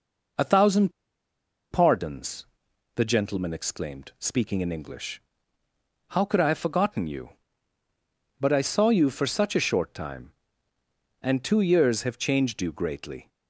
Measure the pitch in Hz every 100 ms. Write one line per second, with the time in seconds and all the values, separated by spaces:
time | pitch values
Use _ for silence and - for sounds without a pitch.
0 | _ _ _ - - 196 208 196 196 _
1 | _ _ _ _ _ _ _ - 175 104
2 | 82 69 - - - _ _ _ _ -
3 | 110 117 101 98 90 80 - - 78 69
4 | - _ - 131 107 98 87 80 73 -
5 | - - _ _ _ _ _ _ _ _
6 | _ 175 196 190 151 156 170 180 202 -
7 | 82 69 62 _ _ _ _ _ _ _
8 | _ _ _ _ 139 143 135 - 214 214
9 | 143 - 135 - 208 180 - 101 80 -
10 | 73 67 62 _ _ _ _ _ _ _
11 | _ _ 127 135 - 214 185 175 131 110
12 | 127 - - 135 131 - 87 - 85 71
13 | 76 65 - _